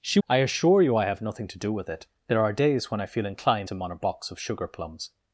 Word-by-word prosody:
She: 205 - +3
"I 125 - +4
assure 165 +8 +5
you 125 -9 +4
I 110 - +3
have 100 - -2
nothing 110 -1 -7
to - - -13
do 105 +1 -3
with 95 -5 -6
it. 80 - -9 0.2
There 110 -2 +3
are 105 - +2
days 135 0 +1
when 110 - -2
I 100 - -6
feel 115 -3 -3
inclined 100 0 0
him 95 -1 -8
on 90 - -6
a 85 - -11
box - - -4
of - - -14
sugar - - -5
plums." 80 -1 -10
105 Hz, 280 wpm, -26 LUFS, 95-125 Hz, 0.2 s, assure